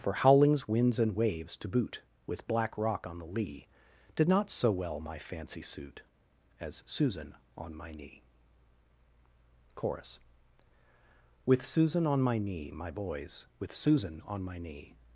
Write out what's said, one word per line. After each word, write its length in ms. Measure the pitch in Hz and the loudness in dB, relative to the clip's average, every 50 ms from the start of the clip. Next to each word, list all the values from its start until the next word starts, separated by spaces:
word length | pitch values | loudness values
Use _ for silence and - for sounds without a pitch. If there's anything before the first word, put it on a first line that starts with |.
For 120 | - 101 98 | -2 -2 -2
howlings 540 | - - 135 139 139 147 147 151 139 - | 6 8 8 10 10 8 6 6 2 0
winds 300 | - 110 117 123 123 113 | 0 2 4 4 4 4
and 180 | - 117 110 95 | 4 0 0 2
waves 400 | 101 117 110 85 80 80 82 - | 2 0 0 0 -2 -6 -8 -10
to 100 | - - | -8 -8
boot, 340 | 95 95 127 117 - - - _ _ _ _ _ | -2 0 0 0 0 -6 -16 _ _ _ _ _
With 220 | - - - - | -8 -8 -8 -4
black 280 | - 113 117 113 110 - | -2 0 0 0 -2 -2
rock 300 | - 107 113 107 - - | -2 -2 -2 -2 -2 -6
on 140 | 90 85 85 | -8 -10 -10
the 60 | 82 | -10
lee, 400 | 80 92 113 107 78 71 69 - _ _ - _ - - - - - - | -6 -4 -4 -4 -4 -6 -12 -16 _ _ -20 _ -20 -20 -20 -20 -10 0
Did 120 | - 156 | 2 4
not 220 | 165 185 196 208 - | 4 4 4 2 0
so 220 | - - - 117 | 0 2 2 2
well 280 | 98 90 90 85 78 76 | 2 2 -2 -4 -4 -6
my 200 | 80 82 80 - | -6 -8 -8 -10
fancy 420 | - - - 80 76 - - 82 | -10 -10 -10 -10 -8 -8 -8 -8
suit, 400 | - - - - 69 69 - - - _ _ _ _ _ _ _ _ _ _ _ | -8 -8 -8 -8 -10 -12 -14 -18 -20 _ _ _ _ _ _ _ _ _ _ _
As 220 | - 78 - - - | -10 -8 -8 -10 -6
Susan 480 | - - - 151 131 95 85 76 78 80 - _ _ _ | -2 0 2 2 2 0 -4 -8 -12 -16 -20 _ _ _
on 200 | - 78 82 78 | -12 -12 -12 -10
my 160 | 80 82 82 | -12 -12 -12
knee. 320 | 78 76 73 71 - - _ _ _ _ _ _ _ _ _ _ _ _ _ _ _ _ _ _ _ _ _ _ _ _ _ _ _ _ _ _ _ | -12 -12 -14 -16 -18 -20 _ _ _ _ _ _ _ _ _ _ _ _ _ _ _ _ _ _ _ _ _ _ _ _ _ _ _ _ _ _ _
Chorus. 420 | - - 101 69 - - - - - - - - _ _ _ _ _ _ _ _ _ _ _ _ _ _ _ - - - _ _ _ _ | -4 -4 -4 -4 -4 -8 -14 -16 -16 -18 -20 -20 _ _ _ _ _ _ _ _ _ _ _ _ _ _ _ -20 -20 -20 _ _ _ _
With 180 | 131 131 131 - | 4 4 4 4
Susan 440 | - - 165 160 156 147 175 165 | 0 2 4 4 4 2 2 2
on 120 | 151 143 135 | 2 2 4
my 200 | 131 123 117 110 | 4 2 2 0
knee, 320 | 104 98 95 82 73 73 76 | 0 -2 -4 -4 -6 -8 -8
my 160 | 78 85 85 | -8 -8 -8
boys, 560 | 71 104 101 90 78 71 73 - - - - _ _ _ | -6 -6 -4 -4 -4 -6 -6 -8 -10 -12 -12 _ _ _
With 120 | 101 - | -10 -8
Susan 520 | - - - 147 156 143 - 82 78 78 - | -4 0 2 4 4 4 2 -2 -6 -12 -10
on 160 | - 104 98 | -8 -6 -6
my 160 | 92 90 90 | -6 -6 -8
knee. 380 | 85 85 82 73 71 71 - - - - - - | -10 -10 -10 -12 -14 -16 -18 -20 -20 -20 -20 -20